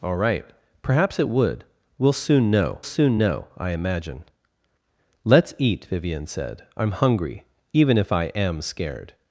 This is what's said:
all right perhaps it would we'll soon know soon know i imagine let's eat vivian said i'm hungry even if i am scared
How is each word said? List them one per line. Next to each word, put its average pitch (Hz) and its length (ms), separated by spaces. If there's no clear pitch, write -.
all 90 120
right 101 300
perhaps - 380
it 139 100
would 110 340
we'll 135 160
soon 135 360
know 92 340
soon 135 360
know 98 400
i 90 140
imagine 85 540
let's 139 360
eat 113 260
vivian 80 420
said 64 360
i'm 107 140
hungry 98 540
even 143 240
if 101 140
i 85 240
am 90 260
scared 71 520